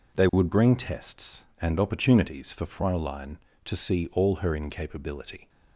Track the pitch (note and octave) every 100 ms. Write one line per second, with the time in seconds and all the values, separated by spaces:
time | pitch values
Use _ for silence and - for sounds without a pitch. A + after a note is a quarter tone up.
0 | _ - F#2+ F#2 F2+ G2 A#2+ B2+ - -
1 | - - - - _ _ E2 D#2+ G2+ -
2 | - A#2+ E2 C#2 - - E2+ - F#2+ F2
3 | D2+ C#2 C#2 D2 _ _ - - - F2+
4 | E2+ - G2 F#2 F2+ D2+ D2+ D2+ D2+ D#2
5 | C#2 C#2 - - _ _ _